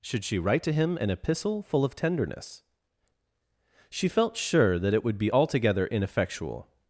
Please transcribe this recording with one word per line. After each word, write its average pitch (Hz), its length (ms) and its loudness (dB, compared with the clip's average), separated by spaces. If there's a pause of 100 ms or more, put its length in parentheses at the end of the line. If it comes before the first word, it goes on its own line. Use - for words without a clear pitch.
Should 107 220 -4
she 98 160 -2
write 101 240 0
to 160 100 -2
him 160 260 0
an 101 120 0
epistle 208 500 -4
full 139 240 0
of 131 100 -4
tenderness? 160 680 -4 (1300)
She - 180 -2
felt - 280 0
sure 104 420 4
that 101 160 2
it 110 80 2
would 110 160 -2
be 104 120 2
altogether 113 580 2
ineffectual. 87 840 -4 (220)